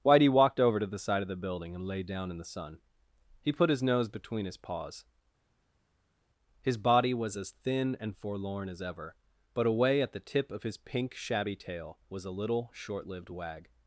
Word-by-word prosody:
Whitey 145 +1 +10
walked 135 0 +7
over 120 -4 +6
to 105 - -1
the 100 +1 -7
side 100 0 0
of 100 - -5
the 95 - -5
building 90 -2 -6
and 90 +1 -8
lay 95 0 -4
down 95 0 -6
in 85 - -9
the 85 - -11
sun. 80 +2 -10 0.6
He 150 - +1
put 170 +3 +4
his 140 -4 +2
nose 125 -3 +3
between 105 -1 -6
his 90 - -10
paws. - - -8 1.6
His 130 -3 +1
body 120 +3 +6
was 110 -4 -3
as 95 - -7
thin 130 0 -1
and 110 -3 -7
forlorn 100 -1 -5
as 90 +1 -10
ever, 90 -2 -8 0.4
but 115 -1 +2
away 130 +5 +5
at 130 - -1
the - - -8
tip 140 -1 -1
of - - -9
his 110 -2 -5
pink, 125 0 -4
shabby 105 -1 -2
tail 85 -4 -10
was 95 0 -9
a 95 - -7
little, 115 +4 -2
short 100 -2 -7
lived 90 -2 -11
wag. 85 -3 -10
105 Hz, 205 wpm, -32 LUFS, 95-125 Hz, 1.6 s, Whitey